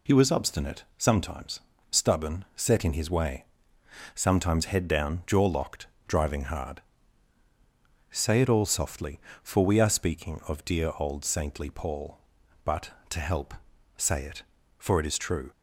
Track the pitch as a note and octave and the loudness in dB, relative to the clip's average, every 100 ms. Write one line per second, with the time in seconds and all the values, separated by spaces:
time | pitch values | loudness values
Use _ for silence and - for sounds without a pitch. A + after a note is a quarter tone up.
0 | - C#3 C3+ E3 - - C#2+ D2 - _ | 6 6 6 4 0 -4 -6 -8 -18 _
1 | - A2 - - - - _ _ _ - | 2 2 0 -10 -12 -14 _ _ _ 0
2 | - E2 D#2 F2 - - - A2+ F2 C#2 | 2 0 -2 -6 -10 -8 2 2 2 0
3 | D#2 E2+ D2+ C2 _ _ _ _ _ - | -2 0 -2 -4 _ _ _ _ _ -20
4 | - - G2 F#2 F2+ E2 - F#2+ F2 D#2 | -16 -2 2 2 2 0 0 -2 0 0
5 | D2 E2+ - G2 G2+ D2 C2+ - - _ | 0 -4 0 2 4 0 -4 -12 -20 _
6 | - F2 D2+ D2 C#2 D2+ C2+ C2+ _ _ | -2 0 0 -2 -6 -6 -8 -14 _ _
7 | _ _ _ _ _ _ _ _ _ _ | _ _ _ _ _ _ _ _ _ _
8 | _ - - A2+ B2+ A2 G2+ - D2+ - | _ -4 2 4 4 4 2 0 -2 -6
9 | D2 D2 - - - G#2 F#2+ G#2+ G#2+ - | -10 -10 -18 -20 -2 2 4 6 4 2
10 | F2 D#2 - D#2 - D2+ - E2+ D#2+ - | -2 -4 -8 -10 -8 -8 -2 -2 -2 -2
11 | D2 C#2+ - - D2 - D2 - E2+ D2 | -6 -4 -4 -4 -4 -6 -10 -6 -6 -6
12 | C#2+ - _ _ _ _ - D#2 - - | -10 -16 _ _ _ _ -4 -4 -6 -20
13 | _ E2 D2+ E2 - - - _ _ - | _ -6 -2 -2 -4 -14 -18 _ _ -6
14 | - D2 C#2+ - - _ _ _ - F2+ | -2 -2 -6 -14 -20 _ _ _ 0 2
15 | D#2 - - E2 C2 _ | 2 -4 -4 -4 -6 _